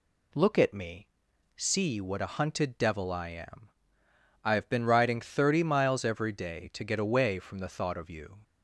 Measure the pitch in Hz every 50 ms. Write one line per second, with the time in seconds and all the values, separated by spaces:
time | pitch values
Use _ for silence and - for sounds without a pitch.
0 | _ _ _ _ _ _ _ 143 170 214 - - - - - 101 92 85 87 98
1 | - _ _ _ _ _ _ _ _ _ _ - - - - 196 196 165 117 104
2 | 95 92 95 98 98 95 - - 147 151 - - 151 135 123 _ 120 110 101 101
3 | 92 92 90 87 85 85 82 85 - - - - 110 - _ _ _ _ _ _
4 | _ _ _ _ _ _ _ _ - 110 110 104 - _ 127 120 117 117 117 117
5 | 120 120 120 117 - - - - 143 143 151 165 170 160 147 139 135 131 131 123
6 | - 113 107 - 110 110 104 - 95 85 82 80 85 - - - 110 104 110 101
7 | 104 104 117 127 131 110 95 90 - - - 95 92 90 - - 101 90 87 87
8 | 82 80 82 78 73 - - 104 107 _ _ _